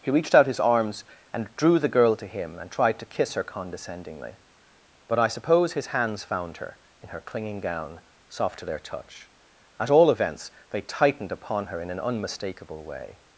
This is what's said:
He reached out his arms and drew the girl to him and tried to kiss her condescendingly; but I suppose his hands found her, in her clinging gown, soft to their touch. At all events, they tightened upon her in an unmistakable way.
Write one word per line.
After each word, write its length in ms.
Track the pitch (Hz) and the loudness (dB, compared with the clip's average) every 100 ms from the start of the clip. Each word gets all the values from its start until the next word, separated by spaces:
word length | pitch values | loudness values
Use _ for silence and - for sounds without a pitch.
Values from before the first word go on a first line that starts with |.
He 100 | - | 2
reached 220 | 143 160 | 0 8
out 140 | 156 135 | 8 8
his 120 | 123 | 4
arms 440 | 117 117 110 104 - - _ | 4 4 2 -6 -16 -20 _
and 240 | - 107 | -8 -8
drew 220 | - 160 170 | 2 4 4
the 160 | 139 | 4
girl 220 | 127 117 | 6 6
to 100 | 107 | 4
him 320 | 98 104 82 85 | -4 -8 -8 -10
and 120 | 90 | -10
tried 260 | - 120 110 | 0 0 0
to 60 | |
kiss 300 | - - 139 | -8 -4 -2
her 80 | 101 | -2
condescendingly; 920 | - 104 92 - - 90 82 78 58 - _ _ _ _ _ _ - | -6 -8 -8 -10 -10 -12 -12 -12 -14 -16 _ _ _ _ _ _ -2
but 100 | 117 | 2
I 80 | 113 | 2
suppose 460 | - - 170 175 | 0 2 4 4
his 140 | 147 - | -2 -4
hands 360 | 131 117 104 | -2 -2 -4
found 360 | - 95 87 80 | -6 -6 -6 -8
her, 200 | - - _ _ | -14 -14 _ _
in 60 | - | -14
her 120 | 82 | -14
clinging 380 | - 117 107 101 | -10 -8 -8 -6
gown, 420 | 92 85 76 87 _ _ _ | -6 -6 -8 -14 _ _ _
soft 320 | - 101 - | -4 -4 -4
to 40 | |
their 140 | 85 78 | -8 -8
touch. 500 | - - - - - _ _ _ _ - | -8 -12 -12 -20 -20 _ _ _ _ -8
At 100 | 113 | 4
all 180 | 147 165 | 6 6
events, 440 | 110 92 73 - - - | 6 0 -2 -16 -20 -8
they 120 | 107 | -8
tightened 500 | - - 143 139 95 | -8 2 2 2 -8
upon 340 | 87 - 107 98 | -10 -4 -4 -4
her 140 | 87 | -8
in 100 | 87 | -6
an 80 | 92 | -4
unmistakable 880 | 123 117 98 - 98 92 98 78 | -4 -4 -6 -6 -8 -10 -14 -14
way. 340 | 78 67 55 - _ | -12 -12 -14 -18 _